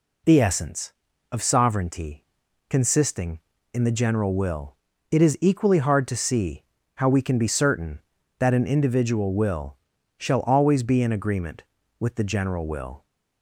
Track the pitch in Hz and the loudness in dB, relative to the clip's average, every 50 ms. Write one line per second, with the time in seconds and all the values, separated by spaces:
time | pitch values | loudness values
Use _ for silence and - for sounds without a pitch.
0 | _ _ _ _ _ 160 160 143 120 95 - - 82 71 - - - - _ _ | _ _ _ _ _ 6 6 6 6 4 0 -2 -6 -8 -10 -12 -12 -12 _ _
1 | _ _ _ _ _ _ - 117 - - - 127 123 120 104 104 90 85 - - | _ _ _ _ _ _ -8 -6 -2 0 2 4 4 4 2 0 -4 -4 -6 -10
2 | 80 76 73 - _ _ _ _ _ _ _ _ _ _ - 139 123 - - 147 | -10 -10 -12 -16 _ _ _ _ _ _ _ _ _ _ -2 0 0 2 2 2
3 | 147 - - - 90 82 80 80 _ _ _ _ _ _ - 123 120 117 110 110 | 0 0 -2 -6 -8 -6 -8 -10 _ _ _ _ _ _ -4 -2 -2 0 0 0
4 | 120 113 113 110 104 98 95 95 98 90 82 76 71 71 _ _ _ _ _ _ | 0 0 0 0 0 0 0 0 -2 -2 -4 -6 -8 -12 _ _ _ _ _ _
5 | _ _ - 160 170 156 135 - 160 190 190 - - 202 190 165 123 147 143 139 | _ _ 2 4 4 4 2 2 0 0 0 2 2 2 2 2 2 2 2 2
6 | 135 - 123 - - - 127 117 98 82 71 - _ _ _ _ _ _ _ - | 0 -2 -6 -6 -4 -2 0 0 -2 -2 -6 -10 _ _ _ _ _ _ _ -2
7 | 131 135 131 135 127 - 131 117 113 107 - - 147 143 123 - 82 80 76 - | 0 2 2 2 0 0 0 0 0 -2 0 0 0 0 0 -2 -6 -10 -10 -12
8 | _ _ _ _ _ _ _ _ 131 127 123 123 120 - 135 151 143 131 117 131 | _ _ _ _ _ _ _ _ 0 2 2 2 0 2 0 0 2 2 2 0
9 | 120 117 120 107 101 95 95 101 110 104 90 78 71 69 - _ _ _ _ _ | 0 0 0 -2 -2 -2 0 0 0 0 -2 -4 -8 -10 -14 _ _ _ _ _
10 | _ _ _ _ - - 139 117 - 120 131 143 143 147 147 135 120 117 131 123 | _ _ _ _ -4 -2 -2 -2 0 2 2 4 4 4 2 2 2 0 0 2
11 | 123 117 113 101 92 104 101 95 85 78 - - - _ _ _ _ _ _ _ | 2 0 -2 -2 -2 -2 -2 -2 -4 -6 -10 -14 -20 _ _ _ _ _ _ _
12 | 120 117 _ - 107 95 110 101 95 95 90 85 82 78 78 69 64 64 65 69 | -6 -4 _ -4 -4 -2 -2 -2 -2 -2 -4 -4 -4 -6 -6 -6 -8 -10 -12 -16
13 | _ _ _ _ _ _ _ _ | _ _ _ _ _ _ _ _